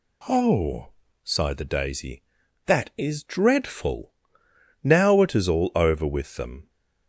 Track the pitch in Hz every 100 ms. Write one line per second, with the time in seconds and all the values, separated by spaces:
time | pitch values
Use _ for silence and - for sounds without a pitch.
0 | _ _ - 254 240 131 78 60 57 _
1 | _ _ - - 76 67 69 73 69 67
2 | 67 62 _ _ _ _ - 156 - -
3 | 147 147 - - 214 277 - - - 58
4 | - _ _ _ _ _ _ _ 135 165
5 | 202 196 190 107 90 80 92 85 82 76
6 | 78 71 69 - 60 64 - _ _ _